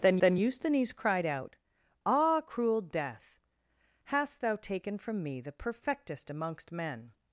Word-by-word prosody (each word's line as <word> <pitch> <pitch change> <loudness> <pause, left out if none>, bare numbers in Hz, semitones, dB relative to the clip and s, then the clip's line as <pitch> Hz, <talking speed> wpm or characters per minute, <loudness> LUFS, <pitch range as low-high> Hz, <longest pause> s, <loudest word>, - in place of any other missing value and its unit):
Then 185 -1 +7
then 180 0 +7
Eusthenes 255 - +3
cried 190 -6 +1
out, 140 -4 -3 0.5
Ah, 315 +3 +5
cruel 230 -6 +1
death! 150 - -6 0.7
hast 285 0 +1
thou 225 -3 +1
taken 200 0 -5
from 205 -1 -5
me 140 -4 -5
the 145 +3 -11
perfectest 235 - -4
amongst 160 +3 -6
men? 135 -9 -6
195 Hz, 140 wpm, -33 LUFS, 160-240 Hz, 0.7 s, Then